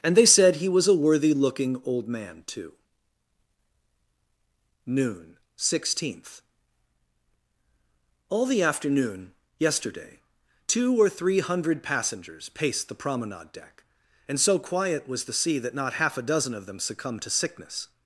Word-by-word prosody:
And 165 +2 +2
they 230 - +9
said 195 -6 +9
he 185 +5 -2
was 185 0 +3
a 200 - +7
worthy 155 -1 +3
looking 135 -2 -1
old 120 -3 -4
man 105 -9 -10
too. - - -11 2.1
NOON, 110 -11 -4 0.2
Sixteenth - - -2 1.9
All 230 +6 0
the 245 -8 +1
afternoon, 135 - -1 0.3
yesterday, 155 0 -3 0.4
two 245 0 +1
or 210 - +7
three 185 0 0
hundred 175 -4 -2
passengers - - -4
paced - - -3
the - - -11
promenade 105 - -7
deck, - - -20 0.4
and 140 +1 -4
so 190 +8 +5
quiet 180 -5 -3
was 130 -1 -5
the - - -11
sea 160 -4 +1
that 125 +1 -8
not 135 -2 -4
half 160 -3 -1
a 130 - -6
dozen 135 -3 -1
of 100 -2 -13
them 100 -1 -15
succumbed - - -6
to - - -9
sickness. - - -3
145 Hz, 140 wpm, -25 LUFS, 125-180 Hz, 2.1 s, they